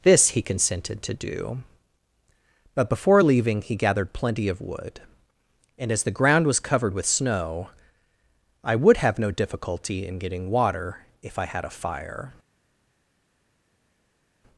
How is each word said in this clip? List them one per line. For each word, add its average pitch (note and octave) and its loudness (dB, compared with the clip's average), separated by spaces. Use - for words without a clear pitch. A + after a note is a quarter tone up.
This - 8
he A#2 0
consented F#2+ -4
to - -6
do; - -8
but B2+ 0
before G3 6
leaving A#2 4
he A2+ -6
gathered G2+ 0
plenty A2+ -2
of F#2+ -4
wood, - -12
and A#2+ -4
as G#2+ -2
the G#2 -2
ground D3+ 4
was B2+ 2
covered A#2+ 0
with F#2+ -4
snow, F#2 -2
I A2+ -2
would F#3 6
have A2+ 0
no G#2+ -2
difficulty F#2+ -6
in F#2 -8
getting F#2 -6
water F#2+ -2
if - -10
I F2+ -4
had F2 -8
a E2 -10
fire. E2+ -10